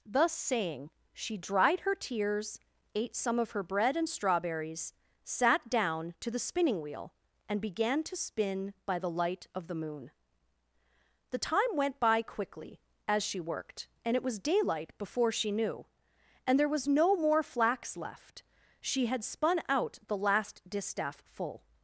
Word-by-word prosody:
Thus 290 Hz, +10 st, +4 dB
saying, 175 Hz, -, -2 dB, 0.2 s
she 220 Hz, -, -5 dB
dried 195 Hz, -, +4 dB
her 395 Hz, 0 st, +2 dB
tears, 210 Hz, -, -2 dB, 0.4 s
ate 225 Hz, +3 st, -2 dB
some 235 Hz, -1 st, +1 dB
of 230 Hz, -2 st, 0 dB
her 205 Hz, -3 st, -2 dB
bread 205 Hz, +8 st, +2 dB
and 330 Hz, -1 st, +1 dB
strawberries, 170 Hz, -, -1 dB, 0.3 s
sat 245 Hz, +2 st, +4 dB
down 170 Hz, -8 st, +1 dB
to 235 Hz, -, -4 dB
the 245 Hz, -, -2 dB
spinning 290 Hz, -, +2 dB
wheel, 150 Hz, -1 st, -9 dB, 0.3 s
and 210 Hz, -1 st, -1 dB
began 225 Hz, -, 0 dB
to 370 Hz, -, -7 dB
spin 195 Hz, -, -2 dB
by 185 Hz, -3 st, 0 dB
the 180 Hz, -1 st, -2 dB
light 175 Hz, +2 st, -2 dB
of 185 Hz, -3 st, -7 dB
the 175 Hz, -, -5 dB
moon. 150 Hz, -5 st, -7 dB, 1.2 s
The 250 Hz, -, -1 dB
time 410 Hz, -, +2 dB
went 280 Hz, -1 st, 0 dB
by 225 Hz, -1 st, +6 dB
quickly, 205 Hz, -3 st, -9 dB, 0.3 s
as 210 Hz, -1 st, +3 dB
she 205 Hz, -2 st, -2 dB
worked, 165 Hz, 0 st, -7 dB, 0.2 s
and 230 Hz, +2 st, +2 dB
it 255 Hz, -, +1 dB
was 240 Hz, -6 st, -2 dB
daylight 295 Hz, -, +1 dB
before 225 Hz, +3 st, +1 dB
she 215 Hz, -1 st, 0 dB
knew. 220 Hz, +1 st, -1 dB, 0.6 s
And 260 Hz, +2 st, +6 dB
there 295 Hz, 0 st, +5 dB
was 290 Hz, -2 st, -1 dB
no 320 Hz, +8 st, +6 dB
more 310 Hz, -2 st, +4 dB
flax 240 Hz, 0 st, +1 dB
left; -, -, -11 dB, 0.4 s
she 260 Hz, -3 st, +1 dB
had 250 Hz, -3 st, -1 dB
spun 335 Hz, +3 st, +2 dB
out 270 Hz, -2 st, +1 dB
the 210 Hz, -, 0 dB
last 200 Hz, +1 st, +1 dB
distaff 200 Hz, -1 st, -4 dB
full. -, -, -8 dB
220 Hz, 160 wpm, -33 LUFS, 190-270 Hz, 1.2 s, by